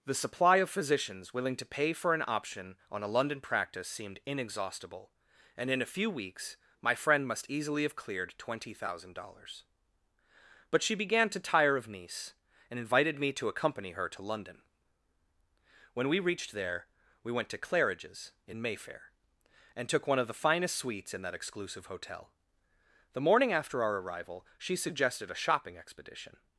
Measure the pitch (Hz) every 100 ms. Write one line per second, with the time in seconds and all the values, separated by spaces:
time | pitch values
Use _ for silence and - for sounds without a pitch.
0 | 135 135 123 - 175 185 185 - 143 143
1 | - 95 90 123 127 127 - - 156 -
2 | 175 160 - 110 - 104 92 95 _ 104
3 | 104 117 143 143 - 110 95 92 90 -
4 | 104 95 - 139 113 104 95 - 90 95
5 | 95 _ _ _ - - 127 131 - 185
6 | 220 160 92 - - - _ _ 117 120
7 | - 143 135 110 - 143 147 147 147 -
8 | - 95 90 - - 113 120 104 107 87
9 | 90 90 95 - - - _ _ _ _
10 | _ _ _ _ - - _ 165 - 208
11 | 190 220 226 190 - 165 147 139 113 98
12 | 87 - - _ _ _ _ 123 117 123
13 | 143 143 139 135 113 - 156 143 98 85
14 | 90 - 98 107 90 85 _ _ _ _
15 | _ _ _ _ _ _ _ - - 123
16 | 135 180 175 175 - 104 90 87 - _
17 | _ _ 113 120 113 - - 175 123 87
18 | - - - _ - 113 117 101 - -
19 | - _ _ _ _ _ - - 123 151
20 | - 131 117 113 156 170 180 - 127 104
21 | - 95 92 87 - 107 98 95 - 92
22 | - 87 - _ _ _ _ _ _ _
23 | _ 131 147 226 262 165 151 131 110 101
24 | 92 87 87 90 _ _ - 180 - 87
25 | 131 - 95 87 - 156 87 87 - -
26 | - - - - _